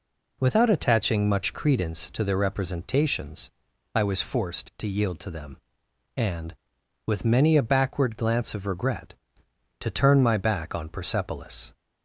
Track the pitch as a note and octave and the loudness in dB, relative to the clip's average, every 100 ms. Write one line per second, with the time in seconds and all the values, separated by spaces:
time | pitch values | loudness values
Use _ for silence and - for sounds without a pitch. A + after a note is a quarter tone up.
0 | _ _ _ _ B2+ G#3+ A#3 F#3+ - A2+ | _ _ _ _ 0 4 4 4 4 2
1 | - G#2+ G#2 G2+ - - D3+ A#2+ E2+ E2 | 2 2 2 2 -2 -2 0 2 0 -4
2 | - - G2 F#2+ G2 G2+ F2+ F2+ - C#3 | -6 -2 0 2 0 -2 -4 -4 -2 0
3 | D3+ - D2 D#2 - _ _ _ _ A2 | 0 -2 -6 -10 -12 _ _ _ _ 0
4 | G#2 F#2+ - C3 F2+ - - - G#2+ G2 | 0 0 -2 -2 -2 -6 -10 -8 -4 0
5 | G2+ E2 - D2+ C#2+ C2+ _ _ _ _ | -2 -2 -8 -8 -12 -16 _ _ _ _
6 | _ - G#2+ E2+ E2 - _ _ _ _ | _ -4 -2 -2 -8 -12 _ _ _ _
7 | - G#2 A2+ A#2+ D#3 D#3 A#2 C3+ C3+ - | -4 -2 2 4 6 4 2 0 0 0
8 | B2+ A2 A2+ A#2 A#2+ G#2 G2 F#2 B2+ G2 | -2 0 0 0 -2 -4 -4 -2 -2 -4
9 | - - _ _ _ _ _ _ A2 - | -10 -20 _ _ _ _ _ _ -4 4
10 | C#3 C#3 A#2+ G#2+ G#2+ F#2 D#2 E2 E2+ - | 6 6 6 4 0 -2 -4 -6 -6 -4
11 | - G#2+ F#2+ - - - - _ _ _ | -2 -2 -2 -8 -8 -12 -12 _ _ _